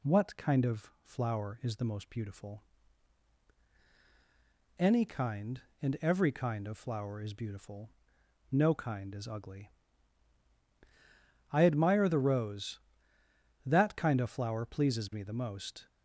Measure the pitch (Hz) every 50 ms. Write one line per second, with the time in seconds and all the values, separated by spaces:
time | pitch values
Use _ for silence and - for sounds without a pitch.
0 | - 139 165 208 196 - - - - - 139 131 123 123 117 107 - - _ _
1 | _ - - - 120 117 117 110 104 101 101 - - 120 107 - 123 113 104 101
2 | - _ - 117 110 101 - - - 101 104 104 _ _ _ _ _ _ _ _
3 | _ _ _ _ _ _ _ _ _ _ _ _ _ _ _ _ _ _ _ _
4 | _ _ _ _ _ _ _ _ _ _ _ _ _ _ _ - 175 196 233 240
5 | 226 - - - 127 117 107 101 104 110 127 - - _ _ _ - 135 135 -
6 | - 156 180 185 196 147 - - 131 120 110 104 101 107 110 - - 127 113 107
7 | 104 101 104 104 107 107 101 101 117 104 98 98 - - 104 101 110 113 _ _
8 | _ _ _ _ _ _ _ _ _ _ 131 135 151 160 156 - - 123 107 98
9 | 98 98 98 101 104 113 110 107 - 98 95 98 104 - _ _ _ _ _ _
10 | _ _ _ _ _ _ _ _ _ _ _ _ _ _ _ _ - _ _ _
11 | _ - _ _ _ _ _ _ _ _ - 147 170 180 151 147 165 180 196 208
12 | 202 185 160 143 131 139 135 127 113 104 101 101 101 - - - _ _ _ _
13 | _ _ _ _ _ _ _ _ _ _ _ _ _ 131 143 175 208 208 - -
14 | - 160 139 127 123 110 - - 123 113 113 113 117 - - - 147 139 117 113
15 | 107 98 - 107 98 101 107 120 127 113 98 98 - - - - - _ _ _